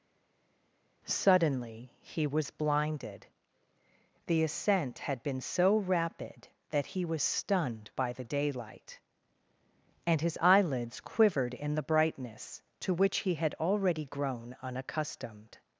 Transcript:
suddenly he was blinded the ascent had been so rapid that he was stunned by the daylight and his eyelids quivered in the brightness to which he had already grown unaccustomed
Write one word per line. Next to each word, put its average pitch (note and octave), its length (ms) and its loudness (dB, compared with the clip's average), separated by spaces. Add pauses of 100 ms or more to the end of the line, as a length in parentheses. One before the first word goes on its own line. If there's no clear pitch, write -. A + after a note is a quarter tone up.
(1040)
suddenly B2+ 840 2 (100)
he - 240 -2
was D3 240 0
blinded D3 760 -2 (1000)
the D#3+ 160 4
ascent D#3 560 0
had C3+ 220 -4
been C3 200 -2
so F#3+ 360 2
rapid E3+ 720 -2 (240)
that C#3+ 160 0
he F#3 160 -2
was D#3+ 180 -2
stunned B2 760 -2
by B2 180 0
the B2+ 100 -8
daylight B2+ 760 -4 (1080)
and E3 140 4
his D#3+ 200 -2
eyelids D#3+ 600 4
quivered D3+ 520 2
in D3 220 -2
the D3+ 80 0
brightness D3 760 -2 (200)
to F#3 120 0
which F#3 260 2
he F3+ 160 0
had D3+ 240 0
already F3 460 2
grown B2+ 560 -4
unaccustomed B2 960 -6 (220)